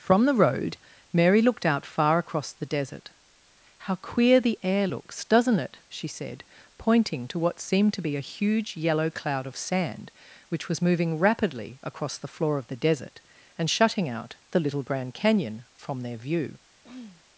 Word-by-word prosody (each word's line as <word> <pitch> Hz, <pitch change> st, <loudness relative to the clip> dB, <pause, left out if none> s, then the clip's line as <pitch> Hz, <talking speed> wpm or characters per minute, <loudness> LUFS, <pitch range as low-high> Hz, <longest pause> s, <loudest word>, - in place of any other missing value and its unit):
From 190 Hz, +6 st, +5 dB
the 285 Hz, -, +4 dB
road, -, -, +3 dB, 0.4 s
Mary 180 Hz, +6 st, +6 dB
looked 250 Hz, -2 st, +2 dB
out 155 Hz, -5 st, +1 dB
far 155 Hz, +1 st, +3 dB
across 160 Hz, -3 st, -4 dB
the 150 Hz, -, -8 dB
desert. 145 Hz, -3 st, -5 dB, 0.7 s
"How 190 Hz, -, -2 dB
queer 245 Hz, +7 st, +5 dB
the 240 Hz, -4 st, 0 dB
air 195 Hz, +1 st, +2 dB
looks, -, -, -7 dB
doesn't 230 Hz, -1 st, +5 dB
it?" -, -, -8 dB
she -, -, -7 dB
said, -, -, -10 dB, 0.3 s
pointing 215 Hz, -, +2 dB
to 170 Hz, -, -5 dB
what 170 Hz, +1 st, 0 dB
seemed 205 Hz, +2 st, +3 dB
to 190 Hz, -, -5 dB
be 150 Hz, -3 st, -3 dB
a 140 Hz, -2 st, -7 dB
huge 215 Hz, -2 st, -1 dB
yellow 160 Hz, 0 st, +1 dB
cloud 140 Hz, -4 st, -4 dB
of 130 Hz, -, -10 dB
sand 185 Hz, -2 st, -3 dB, 0.4 s
which 165 Hz, +1 st, -5 dB
was 170 Hz, -4 st, -2 dB
moving 175 Hz, -2 st, +2 dB
rapidly 160 Hz, -, 0 dB
across 150 Hz, -3 st, -6 dB
the 140 Hz, -, -11 dB
floor 150 Hz, -3 st, -1 dB
of 125 Hz, -4 st, -9 dB
the 135 Hz, -, -8 dB
desert 155 Hz, +3 st, -1 dB, 0.4 s
and 165 Hz, -2 st, +1 dB
shutting 225 Hz, -6 st, +3 dB
out 115 Hz, -1 st, -9 dB, 0.2 s
the 185 Hz, -, +3 dB
Little 145 Hz, -3 st, -2 dB
Grand 130 Hz, -2 st, -5 dB
Canyon 190 Hz, -, +1 dB
from 135 Hz, -3 st, -8 dB
their 120 Hz, -1 st, -8 dB
view. 145 Hz, +3 st, -4 dB
165 Hz, 175 wpm, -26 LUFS, 140-200 Hz, 0.7 s, Mary